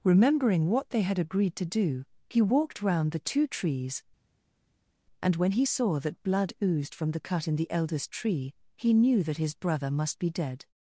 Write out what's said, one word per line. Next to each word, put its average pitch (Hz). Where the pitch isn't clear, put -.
Remembering 202
what 254
they 220
had 185
agreed 185
to 190
do, 160
he 233
walked 262
round 170
the 165
two 294
trees, 131
and 185
when 180
he 233
saw 214
that 143
blood 190
oozed 160
from 156
the 156
cut 170
in 156
the 160
eldest 165
tree 143
he 233
knew 233
that 147
his 156
brother 151
must 151
be 170
dead. 139